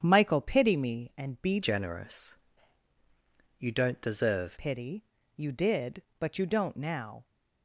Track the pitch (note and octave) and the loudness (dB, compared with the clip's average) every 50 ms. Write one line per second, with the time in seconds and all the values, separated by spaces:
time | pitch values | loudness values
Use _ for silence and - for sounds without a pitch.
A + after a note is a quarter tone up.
0 | - E3+ F#3+ G#3 G#3 - D#3+ C#3+ - - - C4 C4+ A3+ F#3 C#3+ C3 A#2+ A#2 A#2 | 6 8 8 8 8 6 2 0 0 4 4 6 6 6 4 2 0 -2 -4 -6
1 | A#2+ - _ - C3+ C3+ B2+ - - F#3 G3 G#3 F#3+ - G#2+ G2+ G2 F2 E2+ F2 | -8 -12 _ -10 -8 -8 -8 -4 -2 0 0 0 0 0 0 0 -2 -4 -6 -8
2 | G2 - - - - - - _ _ _ _ _ _ _ _ _ _ _ _ _ | -10 -14 -14 -16 -16 -18 -18 _ _ _ _ _ _ _ _ _ _ _ _ _
3 | _ _ _ _ _ _ _ _ _ _ _ _ B2+ A#2+ A2 C3+ B2+ B2+ B2+ - | _ _ _ _ _ _ _ _ _ _ _ _ -6 -2 0 0 0 0 0 -2
4 | - A#2+ G#2+ - A#2+ A2 G2+ F#2 F2+ F2 - - - D3 C3 B2 A#2+ B2+ F3 A3 | -4 -4 0 2 2 2 2 0 -2 -6 -10 -8 -6 -6 -6 -4 -6 -8 -10 -10
5 | _ _ _ _ _ _ _ - D3+ D3 C3 - E3+ G#3+ A3 D3 B2 B2+ - - | _ _ _ _ _ _ _ -6 -6 -6 -2 0 0 0 0 0 -4 -6 -10 -12
6 | _ _ _ _ E3 D#3 - - F#3+ E3 G#3+ A3 G3 D#3+ - - C#3 D#3 E3+ C#3 | _ _ _ _ -6 -4 -2 -2 -2 0 2 0 0 -2 -4 -6 -6 -6 -6 -6
7 | A2+ G#2+ A2 A#2 A#2+ _ _ _ _ _ _ _ | -8 -10 -14 -18 -20 _ _ _ _ _ _ _